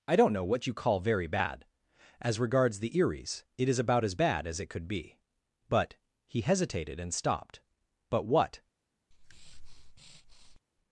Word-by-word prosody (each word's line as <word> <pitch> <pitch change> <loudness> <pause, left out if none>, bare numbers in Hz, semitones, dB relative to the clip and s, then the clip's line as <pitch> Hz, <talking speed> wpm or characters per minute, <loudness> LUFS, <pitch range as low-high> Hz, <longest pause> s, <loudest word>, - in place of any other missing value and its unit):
"I - - +4
don't 235 - +7
know 95 -3 -2
what 120 +8 0
you 130 - -2
call 100 - +1
very 90 -3 +1
bad; - - -2 0.6
as 115 -2 -1
regards 125 -3 +3
the 115 - -4
Eries 110 - 0 0.2
it 130 +1 +2
is 130 - +3
about 120 -1 +3
as 100 -4 -1
bad 90 - +1
as 80 0 -5
it - - -8
could 85 - -8
be. 90 -5 -7 0.5
But" - - +1 0.3
He 120 - -3
hesitated 155 - 0
and 85 0 -7
stopped. - - -2 0.5
"But - - 0
what?" - - +2
115 Hz, 155 wpm, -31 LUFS, 90-130 Hz, 0.6 s, don't